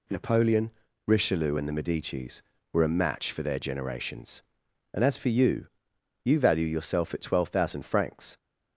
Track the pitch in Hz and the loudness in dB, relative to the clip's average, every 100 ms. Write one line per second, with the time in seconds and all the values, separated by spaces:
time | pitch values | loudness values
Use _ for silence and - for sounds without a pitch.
0 | _ 92 - 117 117 110 110 _ _ _ | _ -6 2 2 4 2 0 _ _ _
1 | - 107 - 87 76 76 73 76 76 82 | 2 2 4 0 0 0 -2 -4 -2 -2
2 | - 67 64 - _ _ _ 82 78 85 | -2 -8 -8 -12 _ _ _ 2 4 4
3 | 82 58 - - 73 67 69 69 65 62 | 0 -2 -6 -4 -4 -4 -4 -6 -6 -6
4 | - 58 57 - _ _ _ _ _ - | -8 -10 -12 -12 _ _ _ _ _ 0
5 | 131 - 127 117 127 60 - _ _ _ | 0 2 0 4 4 2 -6 _ _ _
6 | _ _ 120 151 120 82 80 80 - 90 | _ _ 0 4 4 4 2 -2 0 -2
7 | 82 - - 92 87 98 85 73 - 104 | -2 -6 0 0 2 0 0 -4 -2 -2
8 | 85 - - - _ _ _ | -2 -6 -10 -10 _ _ _